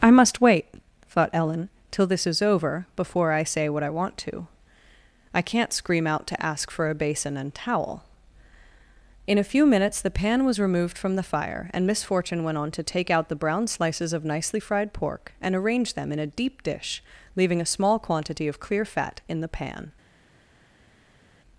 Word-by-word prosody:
"I 230 - +11
must 250 -1 +9
wait," 220 - +7 0.4
thought - - +3
Ellen, 165 +2 -1 0.2
"till 195 -1 +3
this 185 -2 +1
is 170 -1 +2
over, 180 -5 +2
before 175 -3 +1
I 155 0 +2
say 155 0 0
what 150 0 -1
I 145 - -2
want 180 +5 -3
to. - - -9 0.8
I 180 - +2
can't 230 +3 0
scream 165 -3 +1
out 155 0 -1
to - - -4
ask 155 -2 -2
for 160 -2 -1
a 155 - -2
basin 150 -2 -2
and 140 +2 -7
towel." 240 0 -3 1.2
In 205 - +4
a 205 -1 +1
few 290 +2 +6
minutes 205 -4 +4
the 195 - 0
pan 220 +8 +1
was 250 -5 +2
removed 175 -3 +1
from 190 -1 -1
the 190 - -1
fire, 155 +2 -4
and 180 -2 0
Miss 210 +2 +2
Fortune 180 -3 -1
went 160 -1 -2
on 150 +1 -3
to 165 - -6
take 180 +3 -1
out 165 -1 +3
the 160 - -3
brown 160 +9 0
slices 170 -4 -1
of 165 -2 -3
nicely 155 +8 -1
fried 205 0 -1
pork - - -7
and 185 - -1
arrange 225 +5 +1
them - - -6
in 150 - -3
a 150 - -3
deep 255 - -5
dish, - - -5 0.3
leaving 185 -2 +3
a 165 - +1
small 205 +3 +3
quantity 160 -4 -3
of 145 - -5
clear 210 0 -1
fat - - -5
in 160 - -4
the 165 - -6
pan. - - -10
175 Hz, 195 wpm, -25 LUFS, 160-205 Hz, 1.2 s, I